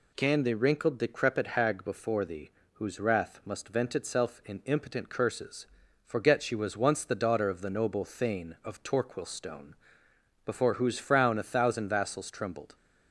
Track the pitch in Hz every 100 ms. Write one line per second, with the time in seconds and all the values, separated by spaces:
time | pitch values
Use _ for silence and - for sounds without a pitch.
0 | _ - 139 147 123 110 131 147 160 127
1 | 117 - 135 - 120 - 113 95 - -
2 | - 110 90 80 - _ _ _ 107 90
3 | 107 110 - - - 101 - 113 123 147
4 | - 127 120 - - 98 - 147 - 123
5 | - - 120 - - - - - _ _
6 | _ 120 147 139 - 110 104 104 131 151
7 | - 110 113 113 101 87 98 101 113 101
8 | 92 - 120 95 82 80 110 104 - 135
9 | - - 85 - - 73 71 - _ _
10 | _ _ _ _ - - 123 104 123 110
11 | - 139 123 110 - 127 120 113 101 104
12 | 98 - - - 101 78 73 - _ _
13 | _